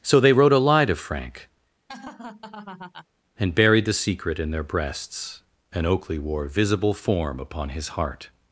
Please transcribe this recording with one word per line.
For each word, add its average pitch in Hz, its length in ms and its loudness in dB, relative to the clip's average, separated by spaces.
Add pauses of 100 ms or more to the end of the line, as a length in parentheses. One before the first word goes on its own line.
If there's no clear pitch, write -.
So - 180 4
they 135 140 6
wrote 143 200 6
a 135 40 6
lie 147 280 4
to 95 100 0
Frank, - 540 -10 (1900)
and 92 180 -2
buried 110 300 6
the 107 80 0
secret 87 460 -4
in 78 120 -4
their 78 120 -4
breasts, - 760 -8 (300)
and 82 160 -2
Oakley 90 320 -2
wore 73 280 -6
visible 101 460 0
form 80 460 -2
upon 71 300 -8
his 76 200 -8
heart. - 400 -6 (220)